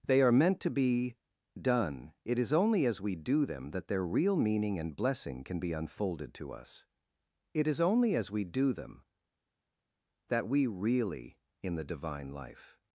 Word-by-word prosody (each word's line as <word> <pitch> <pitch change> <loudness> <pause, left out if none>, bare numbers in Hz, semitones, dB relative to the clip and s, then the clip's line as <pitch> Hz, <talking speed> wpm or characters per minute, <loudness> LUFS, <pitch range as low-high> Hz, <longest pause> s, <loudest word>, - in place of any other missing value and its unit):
They 135 0 +5
are 125 -2 +7
meant 170 +10 +6
To 175 - 0
Be 125 -2 +1 0.4
Done; 115 - 0
it 120 +1 0
is 125 +4 0
only 190 -1 +4
as 115 -5 0
we 100 -2 -2
do 135 - +1
them 70 - -8
that 95 +1 -6
their 95 -2 0
real 190 - +2
meaning 105 - +1
and 80 -2 -6
blessing 65 -1 -2
can 90 -2 -5
be 90 -2 -3
unfolded 80 0 -4
to - - -10
us. - - -13 0.7
It 155 -1 +1
is 155 +1 +1
only 215 +5 +4
as - - -1
we 105 0 -2
do 130 +9 +1
them, - - -13 1.2
that 115 -1 0
we 140 +2 +3
really 105 - -2 0.2
in 90 -2 -3
the 80 -1 -4
Divine 70 -3 -7
life. 70 -3 -14
110 Hz, 175 wpm, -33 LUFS, 85-135 Hz, 1.2 s, are